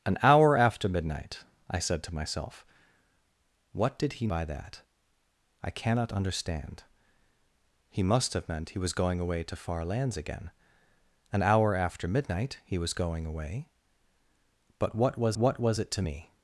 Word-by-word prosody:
"'An 95 - +1
hour 145 +2 +10
after 115 -3 +4
midnight,' 80 -5 -5 0.3
I - - -2
said - - 0
to - - -9
myself 75 0 -6 1.1
'what - - -1
did 145 -2 0
he 120 -5 -3
by 85 -5 -1
that? 75 -3 -11 0.8
I - - -5
cannot 115 0 -1
understand. 90 -5 -4 1.1
He 100 - -3
must 120 +7 +3
have - - -4
meant 80 -1 -6
he 100 - -7
was 90 -3 -1
going 90 -2 0
away 85 -1 -2
to - - -9
far 85 -1 -6
lands 120 +5 -2
again; 75 - -9 0.8
an 100 0 +1
hour 105 +1 +5
after 90 -1 -2
midnight 130 +1 -2
he 95 - -4
was 85 0 -1
going 85 -2 -4
away 80 - -8 1.1
but - - -1
what 125 +3 +2
was 115 -2 +1
what 125 +1 +2
was 115 -2 +2
it - - -4
to 100 - -1
me?' 80 -3 -6
95 Hz, 160 wpm, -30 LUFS, 85-115 Hz, 1.1 s, hour